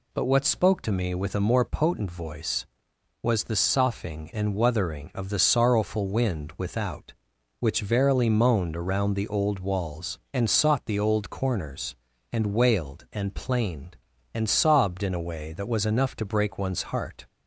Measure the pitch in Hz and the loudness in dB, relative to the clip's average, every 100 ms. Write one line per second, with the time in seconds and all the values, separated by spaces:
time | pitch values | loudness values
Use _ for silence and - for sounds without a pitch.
0 | _ - 127 135 - - 185 190 - 95 | _ -4 0 2 0 2 2 2 0 0
1 | 90 90 98 104 101 127 120 - 165 175 | 0 -2 -2 0 2 2 2 0 0 0
2 | 92 85 80 76 - - - _ _ _ | -4 -4 -8 -8 -6 -6 -8 _ _ _
3 | _ _ 117 113 - 107 - 135 127 - | _ _ -2 -2 -2 -2 0 2 2 0
4 | 87 80 78 107 104 98 120 113 87 73 | -8 -8 -6 -2 0 2 2 2 0 -2
5 | 73 - 95 101 - 117 120 117 101 110 | -8 -8 -4 0 2 2 4 2 0 -2
6 | 98 104 117 80 76 - 90 110 101 76 | -2 0 0 0 -6 -6 -4 -4 -4 -8
7 | - - _ _ _ _ 117 - 101 120 | -14 -20 _ _ _ _ 0 0 0 2
8 | 139 131 120 107 123 110 85 82 87 98 | 4 4 4 4 4 4 0 -2 0 0
9 | 101 98 101 104 101 98 92 95 82 78 | 2 0 0 0 0 0 -2 0 -2 -6
10 | 90 - _ 127 117 - 151 143 - 101 | -10 -10 _ 0 2 2 2 2 0 0
11 | 107 110 104 - 131 113 76 67 - - | 2 0 -2 -4 -2 -2 -4 -8 -12 -12
12 | _ _ _ 113 107 104 123 101 71 69 | _ _ _ -2 0 2 4 2 -2 -12
13 | - 107 98 - - 123 107 73 78 - | -10 -4 -4 -4 -2 -2 -2 -4 -10 -18
14 | _ _ _ 117 110 - 156 151 101 92 | _ _ _ -4 0 2 4 4 2 0
15 | 98 90 85 82 78 82 101 113 104 110 | -2 -2 -2 -6 -6 -6 -2 -2 0 0
16 | 135 - 101 107 104 - 95 92 - 123 | 0 -2 -2 0 0 -2 -2 -2 -4 -6
17 | 78 - - _ | -6 -12 -20 _